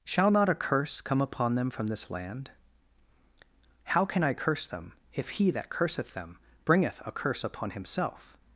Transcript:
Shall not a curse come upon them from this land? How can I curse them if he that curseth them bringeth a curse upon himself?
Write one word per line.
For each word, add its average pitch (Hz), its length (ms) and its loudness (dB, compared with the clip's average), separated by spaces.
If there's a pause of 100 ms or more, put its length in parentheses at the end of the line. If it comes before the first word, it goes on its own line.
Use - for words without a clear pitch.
Shall 196 280 2
not 202 180 4
a 175 60 2
curse - 460 -2
come 135 200 0
upon 120 340 0
them 123 140 0
from 113 180 -4
this 107 220 -4
land? 92 420 -8 (1300)
How - 220 4
can 185 180 0
I 139 100 2
curse - 340 0
them 87 260 -10 (200)
if - 180 -4
he 196 200 2
that 117 180 -6
curseth - 440 -2
them 85 260 -10 (260)
bringeth 165 400 4
a 120 60 -4
curse - 320 -2
upon 104 280 -6
himself? - 640 -4 (200)